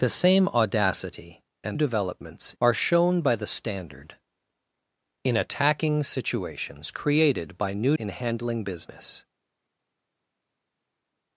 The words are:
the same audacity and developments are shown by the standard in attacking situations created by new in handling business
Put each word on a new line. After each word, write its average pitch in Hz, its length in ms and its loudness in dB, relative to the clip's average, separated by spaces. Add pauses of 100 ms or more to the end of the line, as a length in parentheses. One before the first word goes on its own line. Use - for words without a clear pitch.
the 123 80 2
same 190 380 6
audacity 98 960 0 (200)
and 104 140 -4
developments 101 880 -2
are 120 100 6
shown 175 480 2
by 139 140 2
the 107 100 -6
standard 90 720 -6 (1080)
in 123 140 2
attacking 151 680 0
situations 80 840 -6
created 143 680 0
by 98 200 -2
new 123 200 2
in 107 140 -4
handling 117 540 -2
business - 640 -8 (2000)